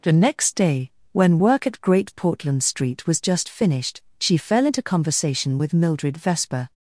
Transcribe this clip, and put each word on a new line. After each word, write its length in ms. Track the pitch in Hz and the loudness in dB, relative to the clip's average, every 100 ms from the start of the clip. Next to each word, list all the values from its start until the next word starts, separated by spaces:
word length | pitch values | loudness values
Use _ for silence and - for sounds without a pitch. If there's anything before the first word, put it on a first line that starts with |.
The 80 | 175 | 4
next 440 | 160 233 - - | 4 4 2 -4
day, 340 | - 180 135 131 _ _ | 0 0 0 -6 _ _
when 300 | 190 180 165 | 2 4 4
work 260 | 202 269 | 4 2
at 160 | 262 - | -2 -4
Great 340 | - 185 202 | 0 0 0
Portland 480 | - 175 160 147 135 | -4 -4 -2 -4 -2
Street 440 | - - 131 127 - | -2 -2 -4 -4 -4
was 120 | 160 | -4
just 300 | - 180 - | -2 -4 -4
finished, 540 | - 202 131 123 - _ _ | -2 0 0 -6 -12 _ _
she 180 | - 165 | 0 0
fell 300 | - 220 | 2 0
into 180 | 285 269 | 2 -2
conversation 760 | - 180 156 - 156 135 139 135 | -2 -2 0 -2 -2 -2 -2 -2
with 160 | 151 | 0
Mildred 460 | 170 170 151 143 147 | 2 2 0 -4 -4
Vesper. 500 | 185 170 - 127 127 _ | -4 -4 -4 -6 -8 _